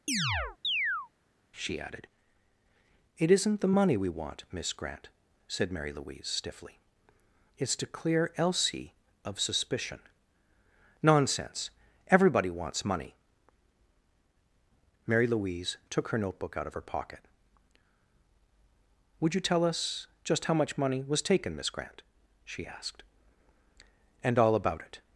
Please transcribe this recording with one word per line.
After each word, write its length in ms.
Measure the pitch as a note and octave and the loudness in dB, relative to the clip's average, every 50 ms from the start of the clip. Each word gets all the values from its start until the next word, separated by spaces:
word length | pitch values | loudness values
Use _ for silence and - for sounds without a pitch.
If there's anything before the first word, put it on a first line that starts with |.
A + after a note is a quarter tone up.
| _ - - - - - B5 G5 - A#4 A4 _ - - - C6+ - - C6+ C6+ C6 A#5 _ _ _ _ _ _ _ _ - | _ -6 -4 -2 -2 -2 -2 -2 -4 -6 -10 _ -4 -2 0 0 0 -2 -2 -4 -6 -12 _ _ _ _ _ _ _ _ -14
she 240 | - - - - D2 | -10 -6 -6 -6 -6
added. 280 | D2 - - - - _ _ _ _ _ _ _ _ _ _ _ _ _ _ _ _ _ _ _ _ _ _ | -6 -10 -12 -14 -16 _ _ _ _ _ _ _ _ _ _ _ _ _ _ _ _ _ _ _ _ _ _
"It 140 | - E3 D#3+ | -2 4 6
isn't 300 | F#3+ F#3+ - G#3+ G#3 G3+ | 6 6 6 0 0 2
the 160 | - F#3+ F#3+ | 2 4 4
money 220 | G3+ G3+ F#3 C3 | 4 4 4 4
we 120 | G2 G2 F#2 | 2 0 -2
want, 360 | D#2+ E2 D#2+ C#2+ C#2 - - _ | -2 -4 -8 -8 -10 -14 -16 _
Miss 220 | - F2 D2+ - | -10 -6 -6 -6
Grant," 380 | - - - C#2 C#2 - - - _ _ _ _ _ _ _ | -6 -6 -8 -10 -10 -12 -18 -20 _ _ _ _ _ _ _
said 240 | _ - - G#2 F2+ | _ -2 -2 -2 -2
Mary 220 | F2+ E2 D2 D2 | -2 -6 -6 -6
Louise 360 | C#2+ D2 C#2+ C#2+ C#2 C2+ - - | -8 -8 -12 -12 -14 -12 -8 -6
stiffly. 520 | - - - - - - - - - _ _ _ _ _ _ _ _ _ _ _ _ _ _ _ _ - | -6 -6 -6 -8 -12 -12 -18 -18 -18 _ _ _ _ _ _ _ _ _ _ _ _ _ _ _ _ -6
"It's 180 | C#3 - - | -4 -4 -2
to 100 | - C3+ | -4 -4
clear 460 | - - - - E3 E3 D#3+ E3 - - | -8 -8 -4 -2 2 2 2 2 0 0
Elsie 580 | - E3 F3+ F3+ - - - - B1+ C2 - _ _ _ _ _ _ _ | 0 0 0 2 2 0 0 -2 -4 -12 -12 _ _ _ _ _ _ _
of 140 | G2+ G2 - | -8 -4 -4
suspicion." 600 | - - A2 - - _ - - - - - - _ - _ _ _ _ _ _ _ _ _ _ _ _ _ _ _ _ _ _ | -4 -2 -2 -2 -2 _ -4 -4 -4 -8 -10 -14 _ -20 _ _ _ _ _ _ _ _ _ _ _ _ _ _ _ _ _ _
"Nonsense! 680 | - D#3 D#3 D3 C#3 A#2+ - - - - - - - - _ _ _ _ _ _ _ - | 6 6 8 8 6 2 0 -4 -6 -8 -10 -10 -10 -10 _ _ _ _ _ _ _ 4
Everybody 400 | F#3 F#3 G3 F#3 A#2+ G#2 F#2+ F#2 | 6 8 8 8 6 4 2 2
wants 360 | F2 E2+ E2+ D2 - - - | -4 -4 -6 -6 -6 -4 -2
money!" 320 | G#2 F#2 D#2+ C2+ - - _ _ _ _ _ _ _ _ _ _ _ _ _ _ _ _ _ _ _ _ _ _ _ _ _ _ _ _ _ _ _ _ _ _ _ _ _ _ | -2 -2 -2 -4 -10 -16 _ _ _ _ _ _ _ _ _ _ _ _ _ _ _ _ _ _ _ _ _ _ _ _ _ _ _ _ _ _ _ _ _ _ _ _ _ _
Mary 200 | - A2+ A2+ A#2+ | 2 4 4 4
Louise 500 | A#2 A#2 A2+ G2 F#2+ F2 F2 F2+ - - - _ _ | 4 2 0 0 -2 -4 -4 -6 -8 -8 -10 _ _
took 180 | - - C#3+ - | -4 -4 -2 0
her 100 | - A#2 | -2 -2
notebook 380 | G#2 F#2+ - - F2 E2+ - | -2 -2 -4 -6 -10 -6 -6
out 100 | D#2 D2+ | -6 -6
of 80 | D2 - | -6 -8
her 140 | E2 - - | -10 -10 -6
pocket. 400 | - D#2+ - - - - _ _ _ _ _ _ _ _ _ _ _ _ _ _ _ _ _ _ _ _ _ _ _ _ _ _ _ _ _ _ _ _ _ _ _ _ _ _ _ _ | -6 -6 -6 -6 -14 -20 _ _ _ _ _ _ _ _ _ _ _ _ _ _ _ _ _ _ _ _ _ _ _ _ _ _ _ _ _ _ _ _ _ _ _ _ _ _ _ _
"Would 140 | D#3 E3 E3 | -2 0 0
you 60 | F#3+ | 0
tell 220 | - - F3 E3+ E3+ | 0 2 2 2 2
us 420 | E3+ E3 - - - - - - _ _ _ _ | 2 0 -2 -6 -6 -6 -8 -12 _ _ _ _
just 220 | - E3+ - - | -2 -2 0 2
how 80 | - D#3+ | 0 2
much 240 | D#3 D3 - - - | 2 2 0 0 -2
money 240 | C#3 C3 C3 C3 | 0 0 0 -2
was 180 | C3+ C3+ D3+ D3+ | -2 -2 -2 -2
taken, 340 | - - G3 F3 - F2+ D#2+ | 2 2 2 2 2 -2 -6
Miss 160 | C#2+ - - | -4 -6 -6
Grant?" 320 | - - B1 - - - _ _ _ _ _ _ _ _ _ | -6 -8 -10 -10 -16 -20 _ _ _ _ _ _ _ _ _
she 220 | - - - E2 | -14 -12 -12 -12
asked. 360 | - - - - - - - - _ _ _ _ _ _ _ _ _ _ _ _ _ _ _ - _ _ _ _ _ _ _ - | -12 -14 -12 -12 -12 -12 -14 -20 _ _ _ _ _ _ _ _ _ _ _ _ _ _ _ -20 _ _ _ _ _ _ _ -2
"And 140 | B2+ A#2+ A#2+ | 2 4 6
all 160 | A2+ A2 A2 | 6 6 6
about 280 | G#2+ F#2+ F2+ E2 D#2+ | 4 2 0 0 -2
it?" 200 | - - - - _ _ _ | -10 -16 -18 -20 _ _ _